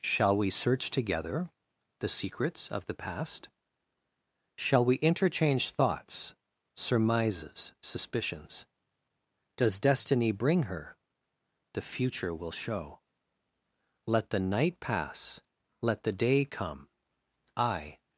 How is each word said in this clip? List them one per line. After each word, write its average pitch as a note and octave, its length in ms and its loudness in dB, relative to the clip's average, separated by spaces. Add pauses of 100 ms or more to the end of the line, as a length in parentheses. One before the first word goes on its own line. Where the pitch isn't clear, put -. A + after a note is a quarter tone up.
Shall G2+ 340 4
we G2+ 140 2
search - 400 0
together G#2 600 -2 (500)
The G#2+ 100 -2
secrets - 640 -4
of G#2 160 -4
the - 80 -6
past? - 540 -8 (1040)
Shall - 280 4
we B2 120 6
interchange D#3 760 2
thoughts, - 640 -2 (400)
surmises, A2+ 1040 0
suspicions? - 840 -6 (920)
Does A2 240 2
Destiny B2+ 520 2
bring C#3 320 2
her? F2+ 340 -8 (760)
"The G2+ 100 -4
Future B2 500 -4
will E2 240 -6
show. E2+ 440 -6 (1040)
Let A2 240 2
the G#2 80 2
night G#2 400 0
pass; - 640 -4 (400)
Let A#2 240 0
the G#2+ 80 0
day B2+ 320 2
come. D2+ 440 -8 (680)
I F2 420 -2 (200)